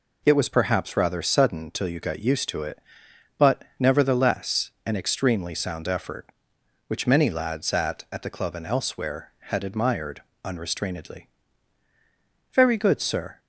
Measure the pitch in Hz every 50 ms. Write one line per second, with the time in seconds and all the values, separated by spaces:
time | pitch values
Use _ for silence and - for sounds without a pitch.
0 | _ _ _ _ _ 147 147 143 123 - - 127 107 - 117 98 - - - 110
1 | 92 87 90 85 85 - - - 135 131 - 80 80 82 _ - 101 87 85 85
2 | - - 78 80 95 120 143 - - - - 80 76 76 - _ _ _ - -
3 | - - - - _ _ _ _ 147 139 - - - _ _ _ 127 131 135 147
4 | 135 135 131 123 131 127 - - - - - - - - _ _ _ 107 107 95
5 | - - - - - 131 117 101 87 87 85 - - 92 82 82 80 90 92 90
6 | - - 78 - - _ _ _ _ _ _ _ _ _ _ _ _ _ - -
7 | - 123 131 156 156 113 80 80 80 82 80 80 - - - 90 82 80 80 -
8 | - _ - 95 - 101 - - 101 87 - 85 80 90 113 135 - - - -
9 | 85 76 73 80 - _ _ _ - - 110 98 95 98 98 110 113 - 101 82
10 | 78 73 73 - _ _ _ _ - 98 90 85 85 - - - 104 95 90 87
11 | - - - - - _ _ _ _ _ _ _ _ _ _ _ _ _ _ _
12 | _ _ _ _ _ _ _ _ _ _ _ 269 254 254 233 208 - 202 160 -
13 | - - - 90 82 90 - _ _